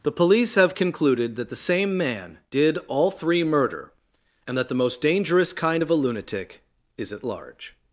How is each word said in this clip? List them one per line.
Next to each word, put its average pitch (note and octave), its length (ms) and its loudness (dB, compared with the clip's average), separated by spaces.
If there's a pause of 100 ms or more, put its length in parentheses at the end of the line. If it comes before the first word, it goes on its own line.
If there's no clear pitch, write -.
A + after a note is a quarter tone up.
The D3+ 80 0
police G3+ 440 4
have F#3 180 6
concluded B2+ 640 0
that A#2 140 -8
the B2+ 60 -10
same F#3+ 400 0
man G#2+ 440 -4 (100)
did D#3 380 2
all D3 240 0
three E3+ 320 -2
murder C3+ 480 -2 (560)
and B2 100 -4
that B2+ 100 -2
the C3 80 -4
most B2+ 240 0
dangerous F3 540 2
kind E3 300 -2
of D#3+ 100 -2
a E3+ 40 4
lunatic A2 680 -4 (340)
is G#2 140 -8
at G#2 140 -12
large. E2 500 -10 (180)